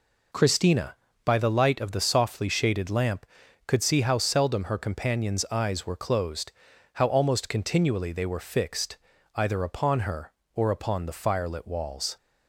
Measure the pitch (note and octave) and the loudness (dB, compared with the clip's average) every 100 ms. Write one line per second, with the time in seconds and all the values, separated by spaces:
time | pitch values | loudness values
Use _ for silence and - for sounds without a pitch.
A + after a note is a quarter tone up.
0 | _ _ _ - D3 - F3+ C#3+ C#2 - | _ _ _ 2 4 6 4 4 0 -12
1 | _ _ - A#2 A#2 A2+ C3+ C3+ G#2 G2 | _ _ 0 2 2 4 2 2 -4 -2
2 | - B2+ A#2 - G2+ - A2+ G2+ F#2 G#2+ | 2 2 2 -2 -4 0 0 0 -2 0
3 | B2 G2 - - - _ - B2+ - D3+ | 0 -4 -10 -20 -20 _ -2 0 2 2
4 | B2 B2 - C#3+ C#3 A#2 F#2 G#2+ A2 G2 | 2 0 2 2 2 0 -2 -2 -2 -2
5 | B2+ A#2 A2 G2 - A2+ G#2+ F#2 - F2+ | -2 0 0 -2 -2 -2 0 -2 -6 -8
6 | - A#2 F2 D2+ - _ - - _ - | 0 0 0 -6 -10 _ -20 -20 _ -2
7 | B2 C3+ C#3 B2 - A2+ - E3+ E3 G#2 | 2 2 2 0 -2 -4 0 2 2 0
8 | F2+ E2+ F#2 F2+ - C3 G2 - - - | -2 -4 -4 -4 -2 -2 -2 -6 -8 -10
9 | _ _ _ - G#2+ G2 F2+ - C#3+ C#3 | _ _ _ -4 -2 0 -4 -2 0 0
10 | G2+ D#2+ - _ _ - A2 G2 - G2 | -2 -6 -10 _ _ -2 0 0 -2 -2
11 | E2+ - A2 F#2+ F2 E2+ - E2+ D2+ C2+ | -4 -2 0 0 -2 -6 -6 -6 -6 -6
12 | - - _ _ | -8 -8 _ _